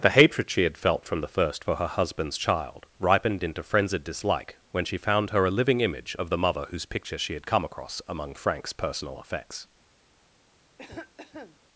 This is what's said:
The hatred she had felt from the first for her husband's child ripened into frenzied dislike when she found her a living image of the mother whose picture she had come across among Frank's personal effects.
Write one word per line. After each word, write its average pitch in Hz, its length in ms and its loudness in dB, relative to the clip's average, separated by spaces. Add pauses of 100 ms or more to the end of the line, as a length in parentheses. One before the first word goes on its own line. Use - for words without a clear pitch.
The 101 80 6
hatred - 400 8
she 98 140 2
had 80 160 0
felt - 260 0
from 87 160 -2
the 76 60 -6
first 82 360 0
for 80 120 0
her 87 100 -2
husband's 82 520 -2
child 80 500 -2 (120)
ripened 95 440 2
into 82 180 -4
frenzied 95 420 0
dislike 80 540 -4 (140)
when 90 120 -2
she 90 140 -4
found 104 320 0
her 101 160 4
a 92 60 2
living 123 300 2
image 85 360 -2
of 87 140 -4
the 85 80 2
mother 82 320 0
whose 87 140 -6
picture - 340 -6
she - 160 -4
had - 120 -10
come 98 180 2
across - 440 -10
among 73 260 -6
Frank's - 380 -2
personal 67 460 -6
effects. - 500 -10 (2000)